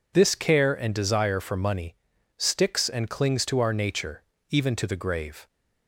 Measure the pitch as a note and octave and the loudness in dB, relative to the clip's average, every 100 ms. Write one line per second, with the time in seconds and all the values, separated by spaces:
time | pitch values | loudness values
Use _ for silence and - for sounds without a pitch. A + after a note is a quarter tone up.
0 | _ E3 G3 - - D3+ C#3 C#3 A#2 G#2+ | _ 4 4 2 2 4 4 0 -2 -2
1 | G2 A2 G#2+ F#2+ - G2 G2+ F#2+ E2 _ | 0 2 2 -2 -4 -2 -2 -2 -6 _
2 | _ _ _ _ - - G3 - - B2 | _ _ _ _ -4 0 0 0 -4 -4
3 | A2+ - C#3 C3 - C3 A2+ G#2+ G#2 - | -6 0 0 0 0 0 0 0 -2 -4
4 | D#2+ D2+ _ _ _ D3 C3+ A#2 G#2 F#2+ | -8 -12 _ _ _ 0 0 -2 -4 -4
5 | F#2 E2+ D2+ - - _ _ _ | -2 -4 -6 -14 -20 _ _ _